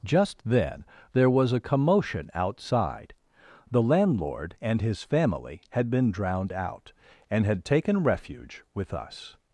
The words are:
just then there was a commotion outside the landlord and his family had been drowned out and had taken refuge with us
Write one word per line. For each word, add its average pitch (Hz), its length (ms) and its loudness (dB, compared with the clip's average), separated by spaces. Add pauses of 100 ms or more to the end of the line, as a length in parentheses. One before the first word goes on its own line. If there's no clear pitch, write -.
just 170 420 0
then 85 400 0 (280)
there 127 160 6
was 127 240 4
a 123 60 0
commotion 139 720 0
outside 104 800 -2 (560)
the 123 120 2
landlord 113 760 0
and 113 220 0
his 107 220 -2
family 78 580 -2 (100)
had 123 180 -2
been 127 220 2
drowned 92 420 -2
out 90 400 -8 (380)
and 104 160 2
had 101 180 -2
taken 185 380 0
refuge - 640 -4 (100)
with 98 180 -6
us - 440 -12 (180)